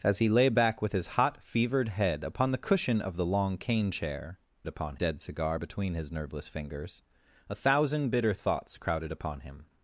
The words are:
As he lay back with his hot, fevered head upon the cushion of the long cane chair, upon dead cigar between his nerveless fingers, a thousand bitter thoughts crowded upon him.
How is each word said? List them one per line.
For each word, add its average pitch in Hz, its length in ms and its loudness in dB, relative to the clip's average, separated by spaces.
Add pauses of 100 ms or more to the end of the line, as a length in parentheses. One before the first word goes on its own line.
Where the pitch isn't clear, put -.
As 101 140 2
he 113 120 4
lay 123 200 6
back 113 320 2
with 104 120 0
his 92 220 0
hot, 135 280 2
fevered 120 460 2
head 90 340 0
upon 131 280 0
the 131 60 0
cushion 127 440 2
of 87 160 -4
the 90 80 2
long 95 320 0
cane 107 340 0
chair, 73 480 -6 (280)
upon 76 300 -6
dead 80 240 0
cigar 80 400 -2
between 87 380 -4
his 78 160 -4
nerveless 76 360 -6
fingers, 73 540 -8 (480)
a 98 60 -4
thousand 143 560 2
bitter 110 240 2
thoughts - 420 -2
crowded 80 340 -2
upon 76 300 -6
him. 69 240 -14 (180)